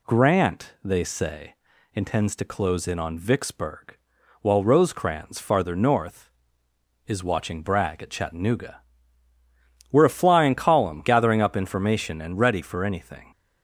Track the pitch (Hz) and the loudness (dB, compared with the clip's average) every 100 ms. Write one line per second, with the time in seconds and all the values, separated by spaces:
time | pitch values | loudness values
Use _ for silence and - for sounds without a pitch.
0 | - 117 135 190 123 73 - _ 98 92 | 0 4 4 4 2 -2 -18 _ -2 -2
1 | 85 - 80 76 73 _ _ _ _ - | -2 -6 -6 -6 -18 _ _ _ _ -8
2 | 101 113 104 - 98 - 95 90 90 85 | -4 -2 -2 -4 -10 -4 -2 -2 -4 -6
3 | 82 82 95 139 - - 78 - - _ | -6 -6 0 0 -2 -8 -10 -10 -20 _
4 | _ _ _ _ 104 101 101 151 180 - | _ _ _ _ 2 2 4 4 2 -2
5 | 87 78 - - - 101 87 87 127 123 | -6 -8 -12 -16 0 0 0 0 0 0
6 | 80 - _ _ _ _ _ _ _ _ | -2 -14 _ _ _ _ _ _ _ _
7 | - 98 90 82 - 80 78 101 85 78 | -8 -6 -2 -4 -4 -10 -2 0 0 -6
8 | - - 80 85 104 120 - - _ _ | -14 -8 -8 -4 -4 -4 -8 -18 _ _
9 | _ _ _ _ _ _ _ _ _ 139 | _ _ _ _ _ _ _ _ _ 4
10 | 156 - 180 170 147 127 - 160 95 76 | 4 4 4 6 4 2 4 4 2 -4
11 | 98 117 113 110 104 101 92 98 101 107 | 2 4 4 2 2 0 -4 -2 0 -2
12 | - 80 80 92 120 98 - 90 101 87 | -4 -10 -8 0 0 0 -6 -6 -6 -6
13 | - - - _ _ _ | -12 -20 -20 _ _ _